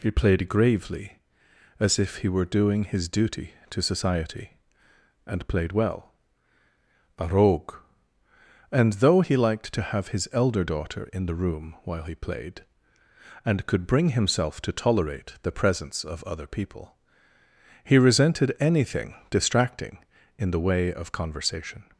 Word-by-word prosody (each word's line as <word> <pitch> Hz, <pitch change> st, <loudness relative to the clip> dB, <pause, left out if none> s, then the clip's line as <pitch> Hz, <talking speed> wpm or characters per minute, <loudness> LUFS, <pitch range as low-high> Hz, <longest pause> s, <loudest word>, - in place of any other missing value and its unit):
He 110 Hz, -, 0 dB
played 95 Hz, -3 st, +3 dB
gravely, 110 Hz, -1 st, +1 dB, 0.6 s
as 105 Hz, -2 st, +3 dB
if 100 Hz, -2 st, -1 dB
he 100 Hz, -, -2 dB
were 95 Hz, 0 st, 0 dB
doing 105 Hz, +2 st, +1 dB
his 90 Hz, -3 st, -3 dB
duty 105 Hz, +5 st, -2 dB, 0.2 s
to -, -, -5 dB
society, 85 Hz, -4 st, -3 dB, 0.7 s
and -, -, -7 dB
played 85 Hz, +2 st, -2 dB
well; 105 Hz, -3 st, -2 dB, 1.1 s
a 80 Hz, -, -5 dB
rogue 95 Hz, -2 st, +3 dB, 1.0 s
and 115 Hz, -3 st, +4 dB
though 150 Hz, -, +6 dB
he 155 Hz, -7 st, +3 dB
liked 110 Hz, -3 st, 0 dB
to -, -, -2 dB
have 100 Hz, -3 st, -4 dB
his 95 Hz, -4 st, -3 dB
elder 120 Hz, -7 st, +2 dB
daughter 80 Hz, -3 st, -6 dB
in 95 Hz, -1 st, -4 dB
the 85 Hz, -1 st, -4 dB
room 80 Hz, -2 st, -5 dB
while 85 Hz, -2 st, -7 dB
he 80 Hz, 0 st, -10 dB
played, -, -, -10 dB, 0.8 s
and 100 Hz, -4 st, -1 dB
could 90 Hz, -3 st, -1 dB
bring 150 Hz, -, +3 dB
himself 115 Hz, -8 st, 0 dB
to -, -, -4 dB
tolerate 105 Hz, -12 st, -1 dB
the -, -, -2 dB
presence -, -, -1 dB
of -, -, -11 dB
other -, -, -9 dB
people, -, -, -10 dB, 0.9 s
he 135 Hz, -, +7 dB
resented 135 Hz, +3 st, +5 dB
anything 150 Hz, -3 st, +1 dB, 0.2 s
distracting 125 Hz, +1 st, 0 dB, 0.3 s
in 90 Hz, -, -2 dB
the 85 Hz, -2 st, -1 dB
way 90 Hz, 0 st, +1 dB
of 85 Hz, -1 st, -11 dB
conversation. 80 Hz, -4 st, -5 dB
100 Hz, 140 wpm, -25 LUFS, 90-120 Hz, 1.1 s, he